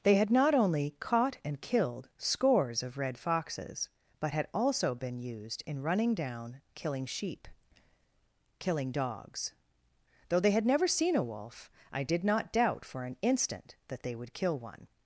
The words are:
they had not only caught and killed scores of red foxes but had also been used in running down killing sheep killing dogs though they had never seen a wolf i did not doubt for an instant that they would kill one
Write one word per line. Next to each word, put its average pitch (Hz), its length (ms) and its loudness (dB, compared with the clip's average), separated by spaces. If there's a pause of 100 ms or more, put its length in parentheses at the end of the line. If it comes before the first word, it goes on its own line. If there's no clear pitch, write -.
they 202 120 8
had 202 160 4
not 277 240 6
only 160 440 2
caught 240 440 0
and 147 180 -6
killed 127 560 0
scores 143 640 2
of 127 160 -6
red 131 200 -2
foxes - 720 -4 (300)
but 151 120 -2
had 151 220 0
also 214 420 0
been 123 240 -6
used 117 460 -8
in 143 160 -4
running 208 340 2
down 123 460 -6 (140)
killing 135 300 -4
sheep - 420 -8 (1120)
killing 147 300 -2
dogs 123 600 -6 (760)
though 175 100 4
they 202 120 4
had 214 140 2
never 302 220 4
seen 330 300 2
a 175 60 2
wolf 110 460 -10 (220)
i 139 120 -4
did 170 200 0
not 208 300 0
doubt 220 320 2
for 127 180 -8
an 127 180 -8
instant - 540 0 (140)
that 127 140 -8
they 123 120 -4
would 120 180 -10
kill 175 240 0
one 113 300 -12 (180)